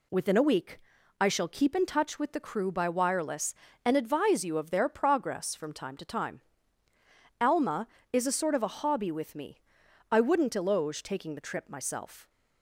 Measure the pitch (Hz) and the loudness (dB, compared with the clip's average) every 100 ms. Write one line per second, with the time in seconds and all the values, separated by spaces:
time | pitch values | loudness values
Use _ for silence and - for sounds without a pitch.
0 | _ 185 190 196 294 196 - - _ _ | _ -2 2 4 6 2 0 -20 _ _
1 | _ _ 196 - 170 - 277 381 370 302 | _ _ 0 0 -4 0 0 2 0 0
2 | 302 - 294 302 - 220 190 180 175 170 | -2 -4 -6 -6 -6 -4 -2 -2 -2 2
3 | 180 185 147 147 - - - _ 247 277 | 0 0 -2 -6 -6 -8 -20 _ 0 0
4 | 226 302 427 277 180 156 156 185 262 - | 2 0 2 2 0 -4 0 0 0 0
5 | 277 277 165 135 - - 156 156 135 139 | 2 2 0 -8 -10 -10 -12 -10 -12 -12
6 | 170 226 151 - _ _ _ _ _ _ | -6 -4 -4 -8 _ _ _ _ _ _
7 | _ _ _ _ 247 330 233 156 226 _ | _ _ _ _ 4 4 2 0 -4 _
8 | _ 254 247 247 311 285 202 - 294 285 | _ 0 0 0 0 0 -2 -2 0 0
9 | 196 156 151 151 139 - _ _ _ _ | -2 -4 -8 -10 -14 -16 _ _ _ _
10 | _ 220 233 359 269 208 180 202 151 151 | _ 4 6 4 2 0 2 2 0 -4
11 | - 196 160 147 - 170 - 139 - 131 | -6 -6 -6 -10 -8 -10 -10 -10 -8 -8
12 | - - - _ _ _ | -10 -20 -20 _ _ _